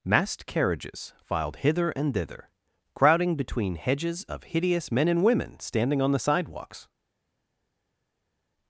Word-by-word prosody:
Massed -, -, +1 dB
carriages -, -, -3 dB
filed 75 Hz, -2 st, -4 dB
hither 170 Hz, +4 st, +1 dB
and 145 Hz, +1 st, -2 dB
thither, -, -, -6 dB, 0.5 s
crowding 170 Hz, +2 st, +5 dB
between 115 Hz, -, -3 dB
hedges 170 Hz, -, -2 dB
of -, -, -10 dB
hideous 175 Hz, -1 st, -1 dB
men 135 Hz, +7 st, +3 dB
and 170 Hz, +1 st, +2 dB
women 230 Hz, +2 st, +2 dB
standing 130 Hz, +5 st, 0 dB
on 135 Hz, +1 st, +2 dB
the 140 Hz, -, +3 dB
sidewalks. 150 Hz, +5 st, -3 dB
150 Hz, 125 wpm, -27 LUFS, 130-170 Hz, 0.5 s, crowding